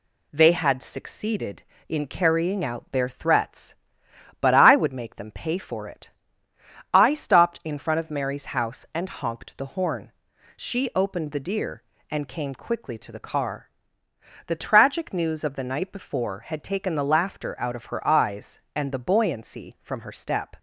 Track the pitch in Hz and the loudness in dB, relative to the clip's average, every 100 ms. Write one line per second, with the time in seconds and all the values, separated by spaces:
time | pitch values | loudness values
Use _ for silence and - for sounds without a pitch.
0 | _ _ _ 147 160 170 160 131 - 135 | _ _ _ 6 6 6 0 0 -2 -4
1 | - - 214 208 113 95 _ _ _ 160 | -4 -4 -2 -2 -4 -8 _ _ _ -4
2 | 147 - 175 165 170 202 139 120 - 135 | -4 0 2 2 0 -2 -4 -6 -4 -2
3 | 127 - 165 147 80 - - - _ _ | -2 -2 4 4 2 -6 -8 -10 _ _
4 | _ - - _ 135 127 175 269 156 131 | _ -20 -20 _ 4 8 8 8 2 -4
5 | 117 - 107 - 160 180 - 110 104 - | -10 -10 -12 -8 -6 -6 -6 -8 -8 -12
6 | - _ _ _ _ _ - - - 185 | -18 _ _ _ _ _ -20 -20 2 6
7 | 233 302 - 180 170 - 160 147 - 156 | 6 4 6 6 6 2 -8 -6 -2 -2
8 | 160 147 139 143 - 135 117 - - 165 | -2 -4 -2 -4 -4 -2 -2 -4 -6 -6
9 | 180 - 127 117 - - 135 - 180 120 | -6 -4 -6 -6 -14 -12 -8 -4 -2 -4
10 | 101 _ _ _ - - - 247 - - | -8 _ _ _ -20 -10 -4 -4 -2 -2
11 | 196 175 151 143 139 214 107 90 _ _ | -2 -2 -4 -4 -4 -4 -4 -8 _ _
12 | _ 156 143 - 143 135 - 233 - 113 | _ -6 -4 -6 -6 -6 -6 -6 -4 -10
13 | - 110 - 143 120 104 - _ _ _ | -10 -12 -4 -4 -2 -8 -16 _ _ _
14 | _ _ _ - - - - 214 262 339 | _ _ _ -20 -8 -6 4 6 6 2
15 | - 180 165 156 147 135 127 135 185 196 | -4 -2 -2 -2 -4 -4 -4 -4 -6 -8
16 | - 135 113 98 - 156 - 196 190 156 | -6 -4 -4 -6 -8 -8 -4 -4 -2 -2
17 | 139 156 190 - 107 - 123 120 - 120 | 2 0 0 -6 -8 -4 -6 -6 -8 -4
18 | - 156 113 104 - - _ 151 143 127 | 2 2 2 -2 -10 -10 _ -4 -4 -4
19 | 123 208 214 113 - 117 - - - 123 | 0 2 2 -2 -6 -8 -10 -18 -10 -8
20 | 110 - - 127 - - | -8 -8 -2 -4 -4 -14